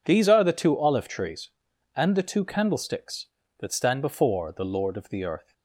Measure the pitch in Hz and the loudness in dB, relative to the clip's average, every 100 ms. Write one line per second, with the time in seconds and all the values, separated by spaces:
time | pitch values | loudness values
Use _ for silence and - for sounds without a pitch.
0 | - 202 196 220 175 165 170 147 147 131 | 2 4 6 6 4 2 2 2 2 0
1 | - - 87 80 - _ _ _ _ - | -4 -6 -6 -6 -16 _ _ _ _ -2
2 | 165 196 185 208 190 - 214 151 - - | 2 2 0 -2 -2 -2 0 -2 -4 -8
3 | - - - _ _ _ 101 - 123 131 | -8 -14 -14 _ _ _ -8 -2 0 0
4 | 143 - 127 95 82 - 95 95 98 92 | -4 0 0 0 -4 -6 -4 -2 -4 -6
5 | - 101 92 80 _ _ | -8 -6 -6 -8 _ _